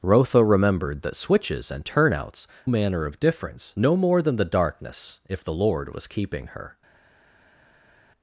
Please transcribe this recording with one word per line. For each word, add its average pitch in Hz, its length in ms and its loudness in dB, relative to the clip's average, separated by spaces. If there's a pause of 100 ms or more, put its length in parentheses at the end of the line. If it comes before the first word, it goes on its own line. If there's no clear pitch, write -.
Rotha 117 400 6
remembered 95 600 2
that - 120 -6
switches - 540 -2
and 69 160 -8
turnouts 131 640 0 (220)
manner 98 380 0
of 73 120 -8
difference, - 560 -4
no 139 220 2
more 180 240 2
than 147 160 0
the 104 80 0
darkness, - 840 -4
if 95 140 -6
the 80 100 -6
Lord 82 420 -2
was - 120 -10
keeping 80 420 -6
her. - 280 -16 (1500)